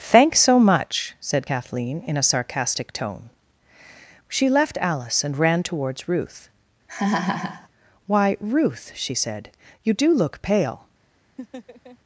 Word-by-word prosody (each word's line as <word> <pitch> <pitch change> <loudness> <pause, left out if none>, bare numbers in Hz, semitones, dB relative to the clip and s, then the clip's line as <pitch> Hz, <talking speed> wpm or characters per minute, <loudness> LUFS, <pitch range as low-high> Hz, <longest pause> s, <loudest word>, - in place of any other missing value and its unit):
"Thanks 265 +8 +7
so 255 -1 +7
much!" 195 -7 +2
said 140 -2 -2
Kathleen 125 +2 -5
in 150 -2 -3
a 140 - -2
sarcastic 125 -3 0
tone. - - -8 1.0
She 270 -1 +1
left 290 +3 +2
Alice 145 -9 -1
and 145 -1 -5
ran 165 +2 +3
towards 135 -7 -6
Ruth. 175 -7 -5 1.6
"Why, 200 -1 +2
Ruth," 245 +10 -2
she - - -5
said, - - -4 0.3
"you 220 -1 +1
do 300 +9 +3
look 170 - -1
pale." 205 +2 -1
175 Hz, 120 wpm, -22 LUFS, 140-225 Hz, 1.6 s, Thanks